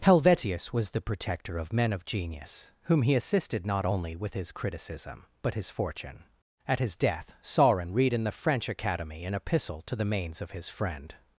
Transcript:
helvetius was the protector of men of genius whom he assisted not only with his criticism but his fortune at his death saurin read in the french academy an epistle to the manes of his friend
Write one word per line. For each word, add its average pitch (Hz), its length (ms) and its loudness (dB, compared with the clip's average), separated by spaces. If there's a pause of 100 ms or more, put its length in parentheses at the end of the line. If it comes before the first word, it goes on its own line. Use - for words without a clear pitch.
helvetius 156 720 6
was 113 160 0
the - 100 -2
protector 90 600 -4
of 78 120 -6
men 113 220 2
of 92 120 -6
genius 85 680 -6 (120)
whom 160 200 4
he 135 100 4
assisted 117 540 0
not 98 180 0
only 87 300 0
with 98 180 -4
his 92 180 -4
criticism - 760 -8 (160)
but 120 100 0
his 104 160 -4
fortune - 540 -6 (440)
at 135 120 0
his 117 160 0
death 85 480 -2
saurin 95 500 4
read 127 180 4
in 117 120 0
the 107 80 0
french 139 360 0
academy 85 580 -4
an 98 100 -2
epistle 92 460 -2
to - 140 -6
the 107 80 -2
manes 98 380 -2
of 87 100 -8
his 85 180 -8
friend 76 440 -6 (260)